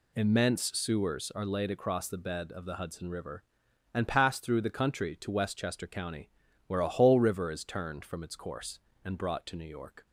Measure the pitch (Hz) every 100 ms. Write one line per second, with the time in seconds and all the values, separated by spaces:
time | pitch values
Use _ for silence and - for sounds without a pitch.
0 | _ 117 104 113 123 117 - - - 110
1 | 95 71 - - 101 101 101 98 - 92
2 | - 95 90 87 85 92 90 87 90 -
3 | 90 87 73 73 _ _ _ _ _ 120
4 | 117 139 135 - - 117 110 - 135 -
5 | 90 - - 101 98 - 90 - 90 -
6 | 87 76 - _ _ _ _ 92 82 -
7 | 127 127 113 95 85 78 - 101 82 73
8 | - 87 80 - 92 58 - - _ _
9 | 95 92 92 80 - 85 80 73 69 -
10 | _